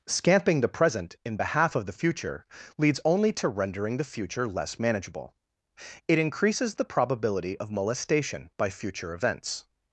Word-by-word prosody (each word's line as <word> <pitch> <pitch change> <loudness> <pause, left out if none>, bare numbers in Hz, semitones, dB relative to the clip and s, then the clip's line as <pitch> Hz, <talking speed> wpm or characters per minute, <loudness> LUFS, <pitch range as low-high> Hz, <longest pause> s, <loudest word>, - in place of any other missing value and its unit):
Scamping 185 -4 +5
the - - +1
present 150 - +2
in 115 -3 -6
behalf 160 +8 +2
of 130 -6 0
the 100 - -7
future 165 +9 -3 0.3
leads 150 -3 +3
only 200 +7 +4
to 175 - 0
rendering 100 +1 -3
the 155 - -3
future 125 +2 -4
less 95 +1 -5
manageable. 115 -5 -3 0.7
It 165 -1 +6
increases 210 +8 +1
the 270 - -1
probability 105 -7 -1
of 105 - -7
molestation 120 +8 -1
by - - +1
future 85 - -7
events. 85 - -2
130 Hz, 150 wpm, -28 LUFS, 105-165 Hz, 0.7 s, It